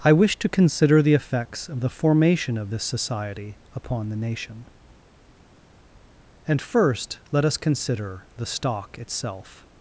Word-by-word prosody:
I 155 Hz, 0 st, +8 dB
wish 200 Hz, +6 st, +5 dB
to 215 Hz, -, 0 dB
consider 155 Hz, -4 st, +5 dB
the 150 Hz, 0 st, +5 dB
effects 130 Hz, +2 st, -2 dB
of 130 Hz, -7 st, -7 dB
the 130 Hz, -, 0 dB
formation 155 Hz, -4 st, +3 dB
of 105 Hz, -1 st, -7 dB
this 110 Hz, 0 st, -5 dB
society 105 Hz, -3 st, -5 dB, 0.2 s
upon 120 Hz, -4 st, -6 dB
the 110 Hz, -, -6 dB
nation. 115 Hz, +1 st, -7 dB, 1.8 s
And 150 Hz, -3 st, +1 dB
first 150 Hz, -, 0 dB
let 145 Hz, 0 st, +3 dB
us 145 Hz, -6 st, +2 dB
consider 105 Hz, -, -3 dB
the 115 Hz, -, -6 dB
stock 115 Hz, -9 st, -4 dB
itself. 95 Hz, -5 st, -8 dB
125 Hz, 140 wpm, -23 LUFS, 110-155 Hz, 1.8 s, I